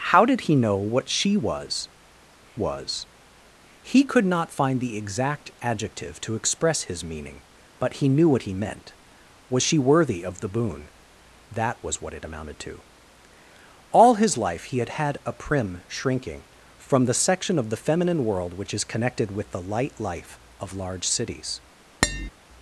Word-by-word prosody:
How 175 +4 +8
did 255 -3 +2
he 160 - +3
know 110 -6 +3
what 105 +7 -1
she 200 +1 +3
was - - -3 0.7
was - - -4 0.8
he 260 +2 +5
could 250 -5 +3
not 175 -3 0
find 130 -3 0
the 120 -4 -4
exact 130 +8 -4
adjective 120 -3 -6
to 110 - -5
express 155 +7 +1
his 90 -1 -8
meaning, 75 -4 -12 0.4
but - - -2
he 140 - +2
knew 160 +5 +6
what 130 -6 +3
he 100 - -7
meant. 100 +2 -8 0.6
Was 125 0 +2
she 165 - +4
worthy 140 - +4
of 90 0 -8
the 110 - -6
boon? 95 -10 -5 0.6
That - - -3
was - - -3
what - - -11
it - - -13
amounted 80 -2 -13
to. - - -12 1.1
All 225 +7 +9
his 215 -5 +3
life - - -3
he 130 - -5
had 120 -1 -1
had 145 -2 -2
a - - -4
prim 105 - -3
shrinking 130 - -4 0.3
from 130 -2 +2
the 125 - +1
section 185 0 +3
of 115 -6 -2
the 110 - -5
feminine 170 -1 +1
world 90 -6 -3
which 100 +4 -8
is 105 -1 0
connected 115 -2 -3
with 105 +1 -7
the - - -8
light 110 +10 -4
life - - -8 0.2
of 95 -1 -10
large 95 -2 -5
cities. - - -2
120 Hz, 165 wpm, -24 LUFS, 100-155 Hz, 1.1 s, All